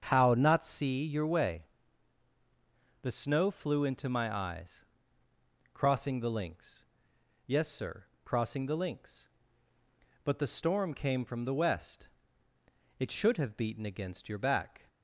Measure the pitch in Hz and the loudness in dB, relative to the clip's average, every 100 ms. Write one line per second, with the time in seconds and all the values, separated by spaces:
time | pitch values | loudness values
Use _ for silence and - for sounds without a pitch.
0 | - 131 127 120 147 160 - - 139 131 | 4 6 8 8 6 6 2 -2 -2 -2
1 | 156 147 156 165 110 82 - _ _ _ | -2 -2 0 2 0 -2 -12 _ _ _
2 | _ _ _ _ _ _ _ _ _ _ | _ _ _ _ _ _ _ _ _ _
3 | 127 - 143 147 190 - 147 147 143 131 | -6 -4 0 2 2 0 0 2 2 0
4 | 131 123 113 104 92 82 87 - - _ | -2 -2 0 -2 -4 -6 -12 -18 -20 _
5 | _ _ _ _ _ _ _ - 139 135 | _ _ _ _ _ _ _ 0 2 2
6 | 143 127 117 110 87 82 - - _ _ | 0 -2 -2 -2 -4 -8 -18 -18 _ _
7 | _ _ _ _ - 139 156 - 92 92 | _ _ _ _ -2 0 0 -4 -6 -8
8 | - _ - 123 117 139 135 160 180 110 | -18 _ -2 0 0 -2 -2 -2 -2 -6
9 | - - - _ _ _ _ _ _ _ | -12 -14 -14 _ _ _ _ _ _ _
10 | _ _ - 139 143 - 165 202 185 139 | _ _ -4 -2 -2 0 0 0 -2 -2
11 | 139 127 120 120 120 135 165 95 - - | -2 -2 -2 -4 -2 0 0 0 -4 -12
12 | - _ _ _ _ _ _ _ _ _ | -16 _ _ _ _ _ _ _ _ _
13 | 131 - 214 226 127 104 110 107 107 98 | -4 2 2 2 -2 -2 -4 -2 -6 -4
14 | 92 87 - 104 131 120 82 - - _ | -6 -8 -8 -2 0 0 -2 -16 -20 _